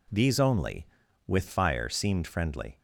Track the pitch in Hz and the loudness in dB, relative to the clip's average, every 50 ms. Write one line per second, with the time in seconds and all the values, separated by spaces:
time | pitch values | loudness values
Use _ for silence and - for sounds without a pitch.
0 | _ - 104 101 120 135 117 135 139 135 127 95 69 53 50 - - - _ _ | _ -4 0 2 2 4 4 4 4 4 4 2 0 -2 -6 -10 -14 -16 _ _
1 | _ _ _ _ _ - 92 95 - - - - 95 85 65 60 58 58 - - | _ _ _ _ _ 0 0 0 0 0 0 0 2 2 2 0 -4 -4 -4 -2
2 | - 101 95 90 80 - - 85 85 80 67 65 53 57 - _ | -2 0 0 0 -2 -4 -4 -4 -4 -2 -4 -6 -10 -10 -12 _